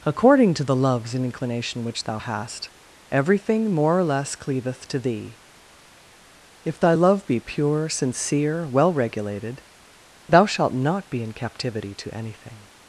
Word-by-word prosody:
According 225 - +6
to 145 - -2
the 135 -1 +1
loves 125 -3 0
and 130 0 -2
inclination 120 -1 -5
which 115 -1 -5
thou 110 - -5
hast, 110 +1 -7 0.4
everything 200 - +2
more 155 +4 +3
or 185 - +3
less 140 -2 -2
cleaveth 130 -2 -6
to 140 - -3
thee. 120 -5 -6 1.2
If 160 -2 -6
thy 170 -2 +5
love 185 +4 +4
be 125 -8 0
pure, 150 +4 -1
sincere, 150 +3 -1
well 140 +7 +4
regulated, 110 - -5 0.6
thou 175 +5 +8
shalt 155 -10 0
not 155 +10 -1
be 125 -4 -5
in 110 - -8
captivity 110 -2 -7
to - - -11
anything. 110 0 -14
135 Hz, 150 wpm, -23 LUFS, 115-160 Hz, 1.2 s, thou